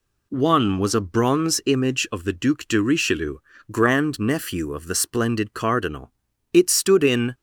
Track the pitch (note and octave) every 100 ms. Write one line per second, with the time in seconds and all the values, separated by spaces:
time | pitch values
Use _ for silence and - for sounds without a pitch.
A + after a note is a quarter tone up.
0 | _ _ _ C#3 D3+ D#3+ G#2+ F#2+ G2+ A#2
1 | F#2+ A2+ A#2+ D3 D#3+ - - C3+ C3 C3
2 | - G2 F#2 F2+ B2+ D3+ - A2 G#2+ D#3
3 | - E2 D2+ C2+ _ - - A2 A#2+ C3
4 | D3+ C3+ G#2+ D#3+ - F2 D2+ D2 D#2+ F2+
5 | - A#2+ A#2 A2+ G#2 - A2+ A#2+ F2+ D2
6 | B1+ _ _ _ _ F3 F3+ - - F#3+
7 | C#3+ A#2+ A#2+ B2